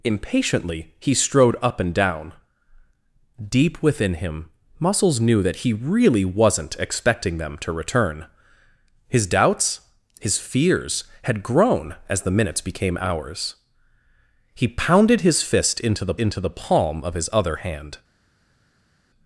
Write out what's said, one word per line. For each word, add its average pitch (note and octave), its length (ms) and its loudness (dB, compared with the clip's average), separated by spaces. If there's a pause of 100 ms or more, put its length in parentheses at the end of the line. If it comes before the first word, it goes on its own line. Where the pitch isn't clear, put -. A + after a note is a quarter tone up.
Impatiently, G2+ 960 -4
he C#3 140 0
strode B2 480 4
up B2 180 -2
and F2 140 -2
down. D#2+ 400 -2 (1160)
Deep D#3+ 320 2
within A2 340 2
him, D#2+ 340 -8 (300)
Muscles F3 400 0
knew A2+ 240 4
that F2+ 140 0
he A#2+ 160 -2
really C3+ 520 2
wasn't F#2+ 540 2
expecting F#2 580 -2
them D2+ 220 -8
to - 120 -6
return. D#2+ 540 -2 (840)
His A2 200 0
doubts, G#2+ 540 2 (380)
his - 200 -2
fears B2+ 640 -2 (200)
had G#2+ 200 -2
grown A#2+ 520 2 (140)
as G2 140 -2
the F#2 80 0
minutes G2 300 0
became F#2 360 -4
hours. E2 580 -6 (1000)
He B2 120 -2
pounded G#3+ 540 4
his E3 220 2
fist - 360 0
into A2 240 0
the F#2 120 -2
into G#2+ 240 -2
the F2 120 -4
palm D#2+ 540 -2
of E2+ 100 -4
his E2 180 -4
other E2+ 240 0
hand. D2 420 -10 (1300)